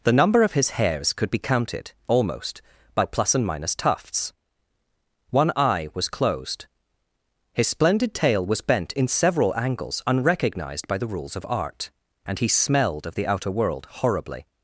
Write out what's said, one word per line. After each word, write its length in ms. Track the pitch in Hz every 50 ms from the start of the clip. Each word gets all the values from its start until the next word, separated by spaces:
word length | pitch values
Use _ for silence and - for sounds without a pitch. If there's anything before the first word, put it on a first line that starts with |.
| _
The 100 | 120 120
number 280 | 131 156 202 214 240
of 120 | 226 202 -
his 180 | 143 131 -
hairs 420 | - - 113 87 80 71 71 - -
could 160 | - 113 101
be 80 | -
counted, 540 | 110 - - 131 120 117 - - - - - _ _ _
almost, 560 | - 117 127 113 87 65 58 - - - - _ _ _ _ _ _ _
by 100 | 110 98
plus 300 | - - - 107 - -
and 100 | 131 117
minus 300 | 92 78 73 78 87 -
tufts; 580 | - - 151 107 - - - - - - - _ _ _ _ _ _ _ _ _ _ _ _ _ _ _ _ _ _ _ _
one 220 | 123 131 151 165 -
eye 320 | - 143 131 101 87 78 73 _
was 140 | 92 90
closed; 600 | - - - 135 113 82 65 65 - - - - _ _ _ _ _ _ _ _ _ _ _ _ _ _ _ _ _
his 160 | _ - 117
splendid 460 | - - _ 156 170 196 214 247 226 _
tail 320 | - - 139 110 98 92
was 160 | 92 110 -
bent 320 | - - 131 104 85 - -
in 160 | 135 131 127
several 440 | - - - 180 180 156 120 95 -
angles 440 | 117 117 131 127 - - 62 - - -
unrecognized 800 | 131 127 131 127 160 180 - - 110 - 90 78 69 71 73 -
by 100 | - 101
the 120 | 95 120 113
rules 260 | 104 87 71 71 -
of 100 | 95 - -
art, 420 | 120 107 80 71 - _ - - _ _ _ _ _ _ _
and 140 | - 98 -
he 80 | 120
smelled 580 | 110 - - - - 139 139 127 95 76 76 -
of 100 | 85 -
the 120 | - 101
outer 240 | 87 101 92 - 101
world 360 | 92 113 113 92 73 67 - -
horribly. 560 | - - - 127 104 82 69 - 65 64 - _ _ _